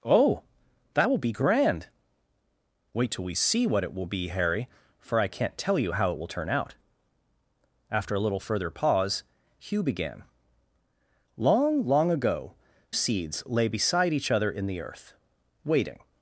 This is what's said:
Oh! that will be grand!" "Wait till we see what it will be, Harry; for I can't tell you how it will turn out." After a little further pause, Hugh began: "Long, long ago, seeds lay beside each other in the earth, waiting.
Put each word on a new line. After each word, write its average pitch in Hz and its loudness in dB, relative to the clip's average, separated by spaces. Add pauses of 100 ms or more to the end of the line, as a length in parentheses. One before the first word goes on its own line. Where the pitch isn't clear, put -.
Oh! 220 4 (520)
that 175 4
will 269 2
be 120 0
grand!" 151 2 (1040)
"Wait 120 0
till - -6
we 90 -4
see 240 0
what 104 2
it 90 -6
will 92 -4
be, 90 -4
Harry; 90 0 (320)
for - -2
I 104 2
can't - -4
tell 196 -2
you 104 0
how 95 0
it 78 -4
will 80 -8
turn 82 -6
out." 123 -4 (1160)
After 104 -2
a 98 0
little 101 0
further 95 -2
pause, 101 0 (360)
Hugh 208 -4
began: 87 -4 (1120)
"Long, 247 2
long 147 2
ago, 110 -2 (380)
seeds 87 -2
lay 117 0
beside 170 0
each 143 -2
other 107 2
in 98 -4
the 95 -4
earth, - -14 (500)
waiting. 131 0 (180)